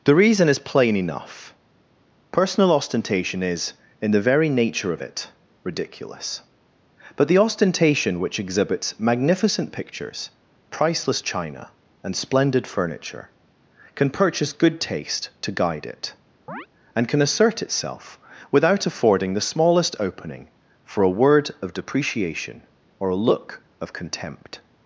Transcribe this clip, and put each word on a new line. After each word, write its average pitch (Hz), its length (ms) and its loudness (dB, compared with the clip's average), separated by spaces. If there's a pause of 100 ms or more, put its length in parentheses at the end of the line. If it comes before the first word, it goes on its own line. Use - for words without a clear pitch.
The 143 120 6
reason 190 340 6
is 139 80 4
plain 120 380 2
enough. - 580 -6 (760)
Personal 190 400 2
ostentation 107 720 -2
is, 87 320 -4 (260)
in 107 80 0
the 104 140 4
very 147 260 2
nature 117 420 0
of 76 120 -6
it, - 320 -12 (320)
ridiculous; - 800 -10 (720)
but 147 100 4
the 175 120 6
ostentation 170 840 2
which 90 180 -2
exhibits 95 580 -2
magnificent 139 760 0
pictures, - 580 -12 (400)
priceless 156 500 -2
china, 76 540 -8 (260)
and 95 140 -6
splendid 131 500 0
furniture, - 680 -8 (680)
can 139 120 2
purchase 156 440 0
good 160 260 2
taste - 520 -8 (100)
to - 100 -6
guide 85 340 -2
it, - 300 -12 (800)
and 117 140 0
can 147 140 2
assert - 400 2
itself - 560 -8 (320)
without 165 340 4
affording 98 480 2
the 104 160 -4
smallest 170 500 2
opening 76 520 -8 (320)
for - 200 -2
a 92 140 2
word 143 320 4 (140)
of 90 100 -10
depreciation 90 960 -6 (320)
or 95 100 -2
a 95 140 0
look - 400 -2 (180)
of 87 100 -10
contempt. - 720 -12 (240)